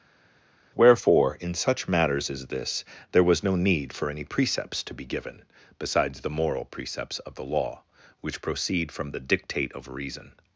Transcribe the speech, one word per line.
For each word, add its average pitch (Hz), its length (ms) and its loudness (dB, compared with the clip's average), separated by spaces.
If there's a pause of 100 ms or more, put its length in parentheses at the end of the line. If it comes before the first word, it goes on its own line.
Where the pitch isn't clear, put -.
(760)
Wherefore 90 600 8
in 87 180 -4
such - 340 0
matters 76 420 2
as 65 180 -8
this - 360 -6 (280)
there 90 120 6
was 85 200 4
no 95 120 2
need 87 380 2
for 73 160 -4
any 73 140 -8
precepts - 600 -2
to - 100 -10
be 65 120 -12
given 64 380 -8 (340)
besides 71 440 0
the 76 80 -4
moral 76 340 -2
precepts - 560 -10
of 71 160 -14
the 67 80 -8
Law, 67 380 -2 (400)
which 80 200 -6
proceed 82 480 -4
from 73 220 -6
the 71 80 -8
dictate 67 520 -4
of 67 160 -12
reason. 67 440 -10 (240)